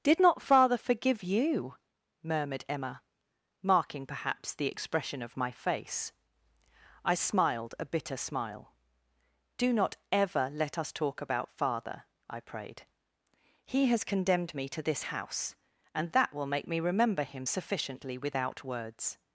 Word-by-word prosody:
"'Did 310 +5 +6
not 360 -3 +8
father 260 -3 +8
forgive 245 -1 +1
you?' 230 - +1 0.5
murmured 150 -5 -2
Emma, 135 -3 -4 0.6
marking 165 -7 +3
perhaps - - -4
the - - -1
expression 140 - -3
of 120 -1 -9
my 125 -1 -1
face. 125 - -3 0.9
"I - - +4
smiled 115 0 +2
a - - -3
bitter 155 -2 -3
smile. - - -5 0.8
"'Do 250 0 +3
not 210 -4 +2 0.2
ever 195 -10 +3
let 150 +2 -2
us 160 -2 -3
talk 145 -3 -2
about - - -2
father,' - - -3 0.2
I - - -7
prayed. - - -11 0.8
'He 270 +1 +3
has 235 -3 +3
condemned 180 -4 +1
me 135 -1 -4
to 155 - -5
this 155 -1 -1
house, - - -4 0.4
and 160 +1 -2
that 260 -9 +5
will 145 -1 -4
make 145 0 -2
me 165 -1 0
remember 185 -1 +3
him 130 -1 -8
sufficiently 135 -7 -3
without 135 -1 -3
words.' 115 -3 -4
155 Hz, 145 wpm, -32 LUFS, 135-200 Hz, 0.9 s, not